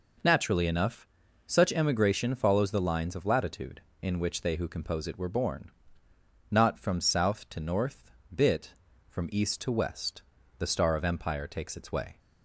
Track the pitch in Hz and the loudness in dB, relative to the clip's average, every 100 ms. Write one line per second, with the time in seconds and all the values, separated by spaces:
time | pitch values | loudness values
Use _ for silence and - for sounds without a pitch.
0 | _ _ 170 165 - 90 85 85 104 - | _ _ 4 4 4 2 2 2 0 -2
1 | - _ _ _ - - 180 160 151 113 | -20 _ _ _ 0 4 4 4 0 4
2 | 101 98 120 131 107 101 101 101 90 82 | 2 2 -2 2 4 4 2 0 0 0
3 | 85 85 95 127 98 - 65 - _ _ | -2 -4 0 0 0 -6 -10 -10 _ _
4 | 95 90 85 - 87 80 85 - 80 80 | -4 -2 -2 -2 -2 -2 -4 -6 -4 -4
5 | 82 80 90 117 120 71 - _ - - | -4 -6 -4 -2 -2 -4 -12 _ -20 -20
6 | _ _ _ _ _ 107 113 - - 90 | _ _ _ _ _ 4 4 2 -2 0
7 | - 87 92 107 - - 80 92 131 - | 0 2 2 0 -8 -8 -2 -2 -2 -6
8 | - - - 92 139 82 - - _ _ | -20 -20 -14 2 2 2 -6 -20 _ _
9 | _ - 85 101 101 - - 113 87 - | _ -6 -2 0 -2 -2 -4 -2 -2 -6
10 | - - _ _ _ _ 85 - 85 78 | -10 -10 _ _ _ _ -4 2 2 2
11 | 87 85 - 73 - - 78 - - 78 | 0 -2 -4 -4 -6 -8 -8 -12 -6 -6
12 | - - _ _ | -6 -16 _ _